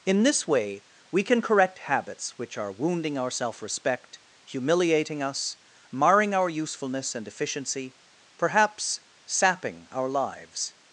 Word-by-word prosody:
In 195 +2 +4
this 290 +3 +4
way 100 -1 0 0.3
we 190 - +3
can 240 +3 +4
correct 190 -4 +4
habits - - -3
which - - -9
are 100 -1 -5
wounding 155 - -2
our 125 -1 -2
self 120 -4 -4
respect, - - -3 0.3
humiliating 155 +1 +1
us, 135 0 -2 0.3
marring 200 +10 +5
our 185 -1 +3
usefulness 135 -5 -4
and 110 -3 -8
efficiency, 135 +2 -5 0.4
perhaps 210 +5 +2 0.2
sapping 180 - +1
our 130 0 -2
lives. 135 -1 -4
155 Hz, 130 wpm, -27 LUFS, 130-185 Hz, 0.4 s, marring